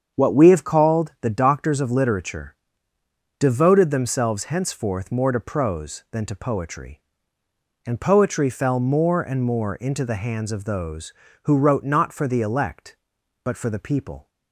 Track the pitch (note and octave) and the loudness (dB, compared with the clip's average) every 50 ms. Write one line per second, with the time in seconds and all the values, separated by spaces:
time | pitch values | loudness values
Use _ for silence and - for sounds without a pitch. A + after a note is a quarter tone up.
0 | _ _ _ - C3+ A2+ F#2 C3+ D#3 F3+ F#3 E3+ - - - D#3 D3+ D#3 D#3+ E3 | _ _ _ 0 0 2 6 8 8 8 8 6 0 0 2 4 4 4 2 0
1 | E3 D#3 _ _ - A#2 G#2 - B2+ C3 D3 C#3 - D#3 D3 C3+ C#3+ A#2 A#2+ C3 | -2 -4 _ _ -4 -4 -2 2 2 2 2 2 -2 -2 -2 -2 -2 -2 0 0
2 | C3+ B2 G#2+ F#2 F2 - - D#2+ D2 D2 _ _ _ _ _ _ _ _ _ _ | 2 2 0 -2 -4 -8 -12 -12 -14 -14 _ _ _ _ _ _ _ _ _ _
3 | _ _ _ _ _ _ _ _ - C#3 A#2+ A#2+ D#3+ F3+ G3 F#3+ F#3 D3+ C#3+ C3 | _ _ _ _ _ _ _ _ 0 0 2 4 6 6 6 6 6 4 2 -2
4 | B2+ A#2 - C3+ A#2+ A2+ A2 G2 - - D3 F3+ F#3 - - - - G#2 F#2 F#2 | -2 -2 -2 -2 0 0 -2 -4 -6 -6 -6 -4 -4 -6 -6 -4 -4 -4 -4 -4
5 | F#2+ - B2 B2 C3 C3+ B2 A#2+ - - - D#3 C3+ G#2+ F2 D#2 D2+ D2+ - - | -4 -4 -2 0 0 0 0 -2 -6 -4 -4 -2 -2 -2 -2 -4 -8 -10 -14 -18
6 | _ _ - A2+ G#2+ - F#2+ - - C3 A2+ F#2+ E2+ - - C#2+ C2 B1+ D2 _ | _ _ -8 -8 -6 -6 -8 -8 -6 -6 -6 -6 -6 -8 -12 -14 -14 -16 -18 _
7 | _ _ _ _ _ _ _ _ _ _ _ _ _ _ _ _ _ B2 A#2+ - | _ _ _ _ _ _ _ _ _ _ _ _ _ _ _ _ _ -6 -6 -4
8 | - F3 G3 G#3 G3+ F#3 - E3 D3 C3 - - C#3 B2+ B2+ B2+ B2 B2+ C#3+ D3+ | 2 4 4 4 4 2 0 -2 -2 -2 0 -2 -2 0 0 0 0 0 0 0
9 | E3 E3+ F3 F3 C#3 - C3+ C3 B2 A#2+ A#2+ A#2 A2 G2+ F2+ - A#2+ C3+ C#3 C#3+ | 0 0 0 -2 -2 -4 -4 -2 -2 0 -2 -2 -2 -4 -4 -4 -6 -6 -4 -4
10 | C3+ A#2+ A2+ F#2 G2 A2+ A2+ A2 A2 G#2 A2+ G2+ G2 A2 G#2 F#2+ E2+ D#2+ D#2 D#2+ | -4 -4 -4 -4 -4 -6 -4 -4 -6 -6 -6 -6 -6 -6 -4 -4 -4 -6 -8 -10
11 | - - _ _ _ _ _ _ _ - D3 C#3 C#3 D3 C#3 C3 - C#3 D3 D#3 | -12 -16 _ _ _ _ _ _ _ 0 2 4 4 2 2 0 0 0 0 0
12 | E3 E3 - - D#3 B2+ B2+ A#2+ A2 G#2 A2+ C#3+ C3 E2 - - _ - _ _ | 0 -2 -4 -6 -4 -2 -2 -2 -2 -2 -2 -2 -4 -4 -6 -14 _ -20 _ _
13 | _ _ _ _ _ _ _ _ _ B2+ A#2 - - A#2+ G#2 G#2 - - C#3+ C3+ | _ _ _ _ _ _ _ _ _ -8 -8 -4 -6 -6 -6 -6 -6 -4 -4 -4
14 | - - C#2+ C2+ _ _ _ _ _ _ | -4 -6 -16 -16 _ _ _ _ _ _